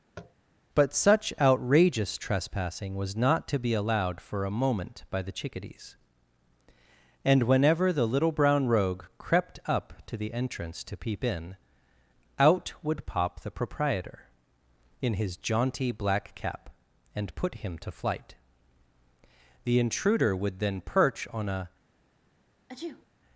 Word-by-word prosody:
But 145 -3 +4
such 215 +1 +5
outrageous 130 - +5
trespassing 95 +1 -4
was 95 +1 -5
not 130 +8 +3
to 140 - 0
be 120 -2 -1
allowed 105 -5 0
for 100 -1 -5
a 95 - -3
moment 115 -3 -2
by 95 - -2
the 95 +1 -9
chickadees - - -10 1.3
and 135 -2 +6
whenever 150 +9 +5
the 125 -9 +1
little 145 +7 +2
brown 145 -2 +4
rogue 95 -6 +1
crept - - 0
up - - -2
to - - -6
the 105 +1 -6
entrance 120 -9 -5
to - - -10
peep 110 -3 -6
in, 95 -7 -3 0.9
out 155 +6 +5
would 155 -3 -3
pop 90 0 -2
the - - -7
proprietor, - - -3 0.8
in 120 -3 0
his 95 -3 -3
jaunty 125 +4 -1
black 100 -2 -2
cap, - - -7 0.5
and 105 -4 -5
put 180 - -3
him 90 -8 -8
to - - -10
flight. - - -5 1.3
The 120 0 +2
intruder 120 - +2
would 95 0 -3
then 100 -2 -2
perch - - +2
on 110 -2 -4
a 95 -2 -5
115 Hz, 130 wpm, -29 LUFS, 95-135 Hz, 1.3 s, and